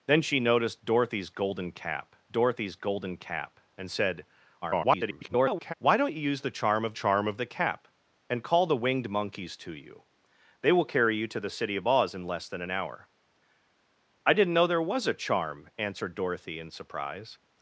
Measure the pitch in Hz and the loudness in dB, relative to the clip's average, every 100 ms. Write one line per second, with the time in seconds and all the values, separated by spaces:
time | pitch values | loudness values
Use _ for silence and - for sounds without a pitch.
0 | - 156 156 143 120 120 113 - - 117 | 6 4 4 2 6 6 4 -4 2 4
1 | 120 104 87 - 98 98 90 - 85 73 | 4 -2 -6 -2 -2 -2 -6 -6 -6 -6
2 | - _ _ 117 123 117 101 85 101 101 | -8 _ _ 2 2 2 -6 -4 -4 -2
3 | 95 87 - 82 73 _ _ - 92 - | -4 -8 -6 -8 -8 _ _ -12 -8 -2
4 | 101 85 - _ _ _ 85 90 110 160 | -2 -2 -12 _ _ _ -2 0 2 2
5 | 107 90 - 120 131 190 - 165 143 208 | 0 -8 -4 0 2 0 -8 -2 2 2
6 | 285 156 143 139 127 - 110 107 110 107 | 0 -2 -4 -2 -6 -2 0 2 0 -2
7 | 107 98 104 104 123 - 113 - _ _ | 2 2 2 -2 -8 -2 -2 -2 _ _
8 | _ _ _ 123 - 170 180 135 127 131 | _ _ _ -6 2 2 4 2 2 0
9 | 113 101 104 - 87 - 92 78 67 - | -2 -4 -4 -8 -12 -12 -12 -14 -16 -20
10 | _ _ _ _ _ _ 135 175 156 135 | _ _ _ _ _ _ 4 4 2 2
11 | 113 107 110 110 98 - 110 98 98 131 | 4 2 -2 -4 -6 -4 -2 0 2 4
12 | 95 92 87 85 - 92 87 95 82 57 | 2 -2 -6 -6 -6 -8 -6 -4 -6 -10
13 | - _ _ _ _ _ _ _ _ _ | -20 _ _ _ _ _ _ _ _ _
14 | _ _ - 170 185 170 175 170 165 254 | _ _ 2 4 4 4 4 2 0 -2
15 | 185 104 - 104 78 73 78 - 104 98 | -2 -4 0 0 0 -8 -16 -6 -6 -4
16 | 95 85 92 90 - 80 82 - 82 78 | -8 -4 -4 -4 -8 -10 -12 -14 -10 -8
17 | 71 85 110 - _ _ | -8 -10 -14 -20 _ _